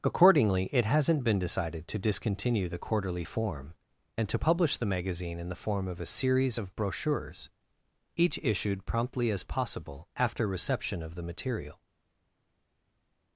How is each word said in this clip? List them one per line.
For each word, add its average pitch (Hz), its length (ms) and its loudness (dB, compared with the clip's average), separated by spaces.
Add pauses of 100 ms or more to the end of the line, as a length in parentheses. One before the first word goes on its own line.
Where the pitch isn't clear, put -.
Accordingly 110 680 6
it 120 140 2
hasn't 147 380 2
been 113 140 4
decided 85 500 -2
to 107 120 -4
discontinue 104 680 0
the 87 120 -4
quarterly 92 440 -2
form 80 540 -4 (420)
and 110 120 0
to 113 100 0
publish 165 400 2
the - 80 -4
Magazine 87 540 -2
in 87 100 -6
the 87 60 -4
form 98 340 -2
of 87 100 -6
a 85 60 -4
series 131 540 0
of 101 180 -6
brochures, 104 760 -4 (680)
each 170 260 2
issued 98 440 0
promptly 120 440 0
as 101 140 -2
possible 80 720 -6
after 120 320 0
reception 95 560 -2
of 82 100 -8
the 87 80 -6
material. 85 580 -6 (1600)